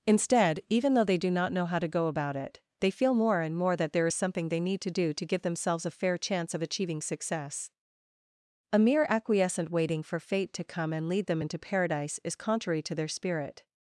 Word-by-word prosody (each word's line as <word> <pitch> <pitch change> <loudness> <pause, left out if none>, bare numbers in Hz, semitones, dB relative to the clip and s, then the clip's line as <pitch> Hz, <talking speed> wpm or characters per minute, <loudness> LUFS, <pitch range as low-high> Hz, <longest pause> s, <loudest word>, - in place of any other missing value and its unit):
Instead, 215 -5 +5
even 245 +5 +4
though 230 - +6
they 195 -3 +3
do 185 +2 0
not 180 0 +1
know 180 -1 0
how 175 0 -1
to 170 - -1
go 165 0 0
about 145 -3 -2
it, 135 - -8 0.2
they 190 -1 +3
feel 260 +6 +2
more 220 -6 +3
and 160 0 -3
more 180 +1 +2
that 165 -3 -2
there 170 -2 +3
is 165 - +2
something 185 -3 -1
they 165 0 -1
need 190 +2 -1
to 190 - -3
do 170 -3 +1
to 175 +4 -5
give 185 +2 -1
themselves 170 -1 -1
a 170 - -3
fair 180 +1 -1
chance 170 -2 -2
of 170 - -4
achieving 165 -2 -3
success. 150 -2 -4 1.0
A 210 - +6
mere 285 +8 +6
acquiescent 190 -6 +2
waiting 165 -2 0
for 165 +2 -5
Fate 195 +2 -2
to 175 - -5
come 160 -2 -4
and 160 +1 -3
lead 195 +1 0
them 170 -4 -1
into 155 +2 -4
paradise 160 -5 -1
is 170 - -4
contrary 200 -8 -1
to 165 +1 -5
their 160 -1 -2
spirit. 155 -3 -5
175 Hz, 225 wpm, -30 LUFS, 160-195 Hz, 1.0 s, though